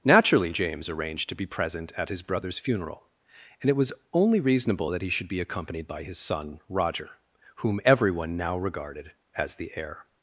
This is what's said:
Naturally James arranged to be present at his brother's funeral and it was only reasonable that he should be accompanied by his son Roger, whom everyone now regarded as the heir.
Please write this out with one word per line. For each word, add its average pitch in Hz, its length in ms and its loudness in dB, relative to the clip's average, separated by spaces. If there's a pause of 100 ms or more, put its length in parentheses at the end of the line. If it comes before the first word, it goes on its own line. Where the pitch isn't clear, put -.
Naturally 143 480 6
James 78 380 -2
arranged 80 400 -4
to - 60 -8
be 98 100 -4
present 82 520 -4
at 82 120 -4
his 90 120 -6
brother's 90 380 -4
funeral 92 520 -6 (500)
and 127 80 2
it 143 60 4
was 135 180 0 (200)
only 214 260 4
reasonable 120 520 2
that 90 120 -2
he 92 80 -4
should - 180 -4
be 90 140 -4
accompanied 82 460 -8
by 76 160 -10
his 90 140 -8
son 76 520 -4
Roger, 90 400 -2 (480)
whom 104 260 0
everyone 90 540 4
now 87 200 -2
regarded 78 540 -6 (240)
as 73 200 -4
the 82 200 -10
heir. 78 300 -10 (180)